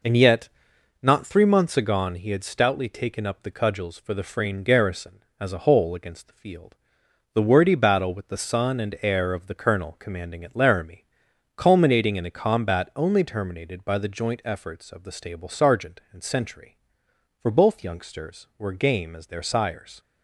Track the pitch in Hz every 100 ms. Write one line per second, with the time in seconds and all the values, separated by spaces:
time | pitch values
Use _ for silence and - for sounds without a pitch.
0 | 117 120 127 117 - _ _ _ _ _
1 | 131 147 - 202 208 196 175 - 107 98
2 | 92 90 104 98 - - 123 135 123 -
3 | 120 - 104 - 101 - 113 98 87 -
4 | - 98 98 - 104 98 95 123 101 90
5 | - _ _ _ 98 95 - 131 85 87
6 | 87 85 - _ 107 85 - _ _ _
7 | _ _ _ 113 107 139 175 165 110 98
8 | 92 90 - 95 - 117 123 127 104 98
9 | 104 95 90 90 - - 120 104 80 -
10 | - 92 85 85 85 117 131 95 80 82
11 | _ _ _ _ _ - 180 185 151 120
12 | 107 98 87 - 110 113 107 92 90 -
13 | 170 202 170 110 95 82 82 92 98 101
14 | 101 101 117 120 117 104 - 82 - 92
15 | 92 - 87 85 90 - 147 113 82 -
16 | _ 92 - 135 113 - - _ _ _
17 | _ _ _ _ 117 117 208 - 90 85
18 | - - 80 - - _ 101 95 139 113
19 | 82 82 - 85 - 117 101 82 - -
20 | _ _